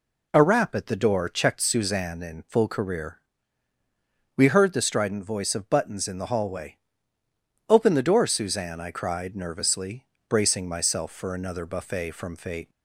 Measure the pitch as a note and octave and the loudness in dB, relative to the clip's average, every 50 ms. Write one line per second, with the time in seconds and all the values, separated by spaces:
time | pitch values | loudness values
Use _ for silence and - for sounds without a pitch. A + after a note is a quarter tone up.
0 | _ _ _ _ _ _ - D3+ D3+ E3 G#3+ A#3+ G#3 - - G#2+ - - A#2 F#2+ | _ _ _ _ _ _ 6 6 6 8 6 2 2 0 -2 -6 -4 -4 -2 2
1 | A#2 A2 G2+ F#2 F2 F2 _ - - C3+ - - - - - A#2+ G#2 F#2 G#2 G2 | 2 2 2 2 0 -2 _ 0 0 0 0 0 -4 0 0 0 0 0 -2 -2
2 | F#2 E2+ E2+ E2+ F2 E2 D#2+ D#2+ - _ - A#2+ A2 G#2+ - - G#2 F#2 F#2 E2 | -2 -4 -6 -8 -10 -10 -12 -14 -16 _ 2 2 2 2 0 -6 -4 -4 -4 -6
3 | D#2 D2+ - _ _ _ _ _ _ _ _ _ _ _ _ _ _ _ _ _ | -6 -8 -12 _ _ _ _ _ _ _ _ _ _ _ _ _ _ _ _ _
4 | _ _ _ _ _ _ _ - C3+ C3+ B2+ G3+ G3 F#3+ - B2 - - - G#2+ | _ _ _ _ _ _ _ 4 4 6 6 4 4 4 0 -2 -4 -2 -2 -2
5 | G#2 G2+ G2+ G#2 F#2 E2 A2 G2+ F#2+ - - A2 F#2+ _ - C#3+ - - G#2 G2 | -2 -2 -4 -8 -8 -6 -6 -4 -4 -2 -4 -6 -2 _ 0 0 0 -2 -6 -6
6 | - G#2 F#2+ F#2 F#2 - B2 A2+ G#2 G2 F#2 F2+ D2+ C#2+ - _ _ _ _ _ | -6 -6 -6 -8 -4 -2 -2 -2 -2 -4 -6 -10 -10 -12 -16 _ _ _ _ _
7 | _ _ _ _ _ _ _ _ _ _ _ _ _ - G#3+ A3+ - A3 E3+ C3+ | _ _ _ _ _ _ _ _ _ _ _ _ _ 6 6 6 8 6 4 4
8 | B2 D#3 F#3+ A#3+ G3+ - - - A2+ F#2+ F2 G#2+ F2+ E2+ E2 E2 E2+ F2 - - | 4 4 4 4 4 2 0 -2 -2 -2 -2 -4 -4 -6 -8 -8 -10 -8 -8 -6
9 | - F#2 F2 F2 F2+ F#2 A2 G2 F2+ E2+ E2 F#2 - - - F#2+ F#2+ F#2+ A2 B2+ | -4 -4 -4 -4 -6 -8 -8 -6 -6 -6 -6 -2 -2 -2 -2 -2 -4 -8 -8 -12
10 | _ _ _ _ _ _ - A2 G#2 - - G#2 F#2 F2 E2+ E2+ E2+ - - F#2 | _ _ _ _ _ _ 2 2 2 2 0 -2 -4 -6 -6 -2 -2 -2 -2 -2
11 | D#2+ D#2+ - - - F#2+ F#2 F2+ F#2 F#2 F2 F2 E2+ E2+ F#2 F2+ - - G#2 F#2 | -6 -8 -10 -8 -8 -6 -6 -4 -6 -6 -6 -8 -8 -6 -8 -8 -6 -6 -6 -6
12 | E2+ E2 D#2 - - F2 E2 - - F#2+ E2+ E2+ D#2+ _ _ _ | -6 -6 -8 -8 -10 -10 -10 -10 -8 -8 -8 -8 -10 _ _ _